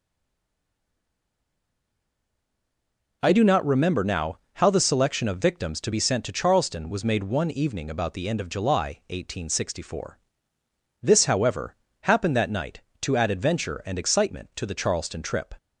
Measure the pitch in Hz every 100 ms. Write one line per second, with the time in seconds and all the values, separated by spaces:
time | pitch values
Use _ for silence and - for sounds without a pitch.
0 | _ _ _ _ _ _ _ _ _ _
1 | _ _ _ _ _ _ _ _ _ _
2 | _ _ _ _ _ _ _ _ _ _
3 | _ _ 147 196 214 185 143 135 165 135
4 | 98 90 78 - _ - 190 190 - 131
5 | 131 - 113 92 175 175 87 78 - 107
6 | - 123 - - 175 190 - 85 80 98
7 | 110 107 98 127 170 - 151 101 78 78
8 | 85 - 90 113 90 98 113 139 73 73
9 | _ 92 85 95 80 - - - - 78
10 | - - _ _ _ _ _ _ _ _
11 | 123 208 - 101 120 85 60 _ _ _
12 | - 220 180 123 92 104 69 - _ _
13 | - 127 110 92 131 170 - 76 - 90
14 | 82 - 214 65 - - 107 92 104 85
15 | - 82 - 104 - - _ _